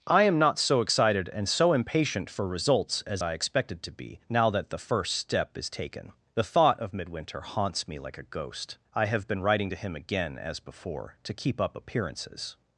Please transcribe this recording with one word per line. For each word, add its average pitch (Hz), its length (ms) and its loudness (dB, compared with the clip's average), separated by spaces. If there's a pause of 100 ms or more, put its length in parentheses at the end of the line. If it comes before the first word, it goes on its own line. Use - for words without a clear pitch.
"I 185 160 8
am 185 160 6
not 151 180 6
so 131 240 4
excited 104 480 4
and 101 180 -2
so 170 260 4
impatient 139 560 0
for 101 180 -4
results 92 560 0
as 98 180 -4
I 85 140 -2
expected 87 500 -4
to - 80 -12
be, 69 380 -14
now 117 220 4
that 98 200 -2
the 87 80 -6
first - 380 -2
step - 420 -2
is - 140 -8
taken. - 420 -10 (220)
The 110 100 0
thought 156 360 4
of 101 120 -6
Midwinter 82 480 -8
haunts - 480 -4
me 78 100 -6
like 67 200 -10
a 69 40 -12
ghost. - 540 -8 (180)
I 110 120 2
have 104 200 -2
been 98 140 -2
writing 101 300 2
to 90 80 -4
him 92 200 -6
again 80 440 -4
as 76 200 -8
before, 71 640 -12
to 107 100 -8
keep 113 280 -2
up 90 140 -2
appearances. - 800 -8 (220)